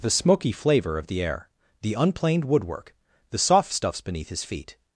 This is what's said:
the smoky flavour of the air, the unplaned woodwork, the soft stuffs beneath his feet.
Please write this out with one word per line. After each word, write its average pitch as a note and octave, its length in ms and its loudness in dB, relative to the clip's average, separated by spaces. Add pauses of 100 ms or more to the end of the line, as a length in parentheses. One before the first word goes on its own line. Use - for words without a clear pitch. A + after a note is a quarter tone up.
the A2+ 80 -2
smoky E3+ 420 2
flavour G2 460 2
of D#2 100 -6
the F2+ 140 -4
air, E2 260 -4 (360)
the G#2+ 100 -2
unplaned D#3+ 520 0
woodwork, B2+ 500 -2 (340)
the A2+ 80 -6
soft F#3 340 4
stuffs - 300 -4
beneath E2 280 -6
his F2+ 140 -6
feet. - 320 -10 (200)